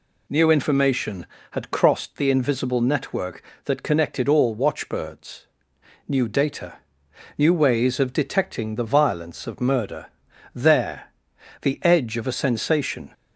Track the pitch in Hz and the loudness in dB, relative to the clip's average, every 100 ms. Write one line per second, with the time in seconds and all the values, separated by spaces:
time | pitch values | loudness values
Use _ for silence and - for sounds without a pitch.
0 | _ _ _ 143 160 156 139 139 139 123 | _ _ _ 2 4 4 2 2 2 0
1 | - 98 85 - - 131 - - 160 - | -6 -8 -12 -18 -8 -8 -6 2 4 4
2 | - - 139 131 127 139 131 123 120 143 | -6 -2 2 2 0 -2 -2 0 0 0
3 | - 113 92 - - - - 135 - 151 | -4 -6 -6 -10 -20 -12 -6 -4 0 0
4 | 151 - 127 151 120 107 143 - - 101 | 0 -2 2 2 2 0 -2 -2 -6 -6
5 | 78 76 - - _ _ _ _ _ _ | -6 -10 -18 -20 _ _ _ _ _ _
6 | - 135 117 120 147 - 87 - _ _ | -4 -2 0 0 -2 -6 -14 -16 _ _
7 | _ - - - 151 175 143 117 127 123 | _ -20 -16 0 2 4 4 4 0 0
8 | 131 143 139 196 180 - 110 107 113 139 | -2 -2 -2 -2 -2 -6 -6 -6 0 2
9 | 143 87 85 - - - 123 135 101 80 | 2 -2 -10 -10 -12 -4 0 0 -2 -10
10 | - _ _ - - 123 139 143 92 73 | -14 _ _ -20 -16 0 4 4 0 -8
11 | - _ _ _ - - 139 135 170 175 | -16 _ _ _ -20 -4 -4 0 4 4
12 | 120 113 120 - 139 113 - 156 127 - | 2 -4 -6 -2 -2 -2 0 -2 -2 -10
13 | 73 _ _ | -14 _ _